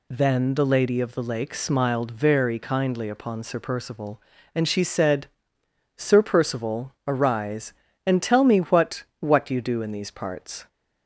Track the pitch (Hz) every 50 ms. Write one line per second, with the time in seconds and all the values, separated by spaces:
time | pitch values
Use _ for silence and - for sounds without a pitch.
0 | _ _ 127 117 143 139 131 123 127 131 135 147 147 135 135 135 131 123 123 123
1 | 123 117 120 127 120 117 117 113 131 - - - - - 143 127 127 123 120 117
2 | 120 113 117 110 147 151 147 139 127 120 117 110 - - 135 131 135 131 123 117
3 | 113 104 107 - - 117 113 113 113 - - 117 - - 127 123 - - 117 107
4 | 107 104 104 - _ _ _ _ _ _ _ 165 165 - - 185 180 - - -
5 | 160 151 147 143 135 - _ _ _ _ _ _ _ _ _ _ _ _ _ -
6 | - - 208 208 214 - - 175 151 - - 120 113 110 110 113 131 135 _ _
7 | _ - 143 127 143 131 117 110 104 104 107 110 - - _ _ _ _ _ _
8 | _ 190 185 180 - - 240 254 277 262 220 190 170 - 185 170 160 - - -
9 | - _ _ _ - 147 151 135 - - 131 123 110 127 120 113 110 107 107 104
10 | 101 - _ - - 95 92 - _ - - - - _ _ _ _ _ _ _
11 | _